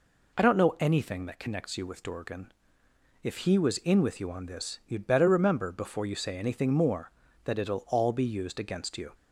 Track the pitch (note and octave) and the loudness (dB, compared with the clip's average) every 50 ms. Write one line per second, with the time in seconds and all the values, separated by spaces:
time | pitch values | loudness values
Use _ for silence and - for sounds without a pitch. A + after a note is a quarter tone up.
0 | _ _ _ _ _ _ _ - F#3+ A#3+ A3 F#3+ F#3 B3 - - D#3 D3+ E3 D3 | _ _ _ _ _ _ _ 4 4 6 6 6 6 4 4 2 2 4 4 2
1 | A2+ - G2+ F2+ F#2 F2 - _ - A#2+ G#2+ F#2+ - - - - F#2+ F#2 F2+ - | 2 -2 -8 -8 -8 -10 -12 _ -8 -6 -6 -6 -8 -8 -8 -8 -8 -8 -10 -10
2 | - F#2+ F2 E2+ E2+ - F2 F2+ F#2 - _ _ _ _ _ _ _ _ _ _ | -10 -10 -10 -10 -10 -12 -12 -12 -12 -16 _ _ _ _ _ _ _ _ _ _
3 | _ _ _ _ - A#2 - - - F3 F#3+ G3 E3+ B2+ G#2 - _ E3+ F#3 G3+ | _ _ _ _ -8 -8 -8 -2 2 2 4 4 4 2 0 0 _ 2 4 4
4 | D#3+ A2+ - - G2+ F2 F2+ F#2 F#2 F2 F2+ E2+ - - - - _ _ A#2+ G#2 | 4 2 -2 -4 -8 -8 -8 -10 -10 -10 -10 -10 -10 -12 -12 -16 _ _ -8 -8
5 | G2 - B2+ C3 E3 F3+ F#3 F3 F#3 G3+ F3 A#2 F#2+ F2+ F2 - G2+ - - G#2+ | 0 2 4 4 6 6 6 6 4 2 2 2 -2 -6 -6 -8 -10 -6 -4 -4
6 | G#2 G2+ G2+ - - - F#2 F2+ G2 A#2+ B2 - C#3 C3 C3+ D3+ E3 C#3 G2+ E2 | -4 -4 -4 -6 -6 -8 -6 -4 -4 -4 -2 -2 0 2 2 4 4 2 0 -2
7 | - - _ _ _ _ _ _ _ - A2 G#2+ G#2 G#2 G2+ G2 - - - A#2 | -6 -14 _ _ _ _ _ _ _ -4 -4 -2 -2 -4 -4 -6 -4 -2 0 2
8 | A2+ A#2+ A#2 B2+ B2+ A#2+ A2 G2 F2+ F2+ - - G#2+ - F#2+ F2 - - - - | 2 2 0 0 -2 -2 -2 -4 -6 -6 -6 -8 -8 -8 -8 -8 -8 -10 -10 -10
9 | F2 - - _ _ _ | -12 -12 -14 _ _ _